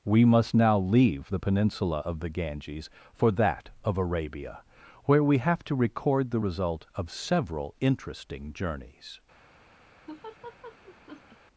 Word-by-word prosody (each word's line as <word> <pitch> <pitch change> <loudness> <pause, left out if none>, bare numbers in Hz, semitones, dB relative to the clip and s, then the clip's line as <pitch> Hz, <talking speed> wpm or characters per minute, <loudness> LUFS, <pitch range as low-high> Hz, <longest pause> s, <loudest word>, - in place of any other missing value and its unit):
We 110 +3 +6
must 115 0 +5
now 110 -2 +6
leave 95 - +3
the 95 - -4
peninsula 100 -5 -1
of 80 +1 -7
the 85 - -6
Ganges 75 -2 -8 0.2
for 115 -1 +3
that 95 - 0
of 105 -3 -2
Arabia, 80 -5 -5 0.4
where 145 +1 +5
we 145 -1 +4
have 170 +7 0
to 145 - -3
record 135 +1 0
the 115 - 0
result 90 -5 -4
of 85 -5 -7
several 80 - -3
interesting 75 - -4
journeys. 70 -8 -9
100 Hz, 125 wpm, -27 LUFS, 80-120 Hz, 0.4 s, We